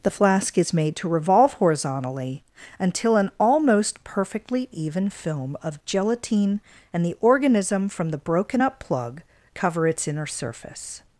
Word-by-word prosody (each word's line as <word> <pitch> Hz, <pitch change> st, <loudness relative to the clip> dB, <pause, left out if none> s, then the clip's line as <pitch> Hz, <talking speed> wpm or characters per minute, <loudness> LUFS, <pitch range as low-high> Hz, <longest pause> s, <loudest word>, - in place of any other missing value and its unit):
The 195 Hz, -, +2 dB
flask 195 Hz, -1 st, +2 dB
is 175 Hz, -1 st, +2 dB
made 155 Hz, -2 st, +1 dB
to 185 Hz, -, -4 dB
revolve 190 Hz, -, +5 dB
horizontally 135 Hz, -, -2 dB, 0.4 s
until 215 Hz, +5 st, +2 dB
an 195 Hz, -1 st, +2 dB
almost 230 Hz, -4 st, +3 dB
perfectly 220 Hz, +6 st, -4 dB
even 180 Hz, +2 st, -3 dB
film 150 Hz, -7 st, -6 dB
of 155 Hz, -2 st, -8 dB
gelatine 205 Hz, 0 st, 0 dB, 0.3 s
and 170 Hz, 0 st, 0 dB
the 170 Hz, 0 st, -2 dB
organism 215 Hz, -6 st, +3 dB
from 175 Hz, -5 st, -4 dB
the 155 Hz, -, -4 dB
broken 180 Hz, -, -1 dB
up 265 Hz, +1 st, +1 dB
plug 125 Hz, +6 st, -5 dB, 0.3 s
cover 170 Hz, -3 st, 0 dB
its 160 Hz, -1 st, -1 dB
inner 150 Hz, 0 st, -4 dB
surface. -, -, -9 dB
190 Hz, 145 wpm, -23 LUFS, 155-215 Hz, 0.4 s, revolve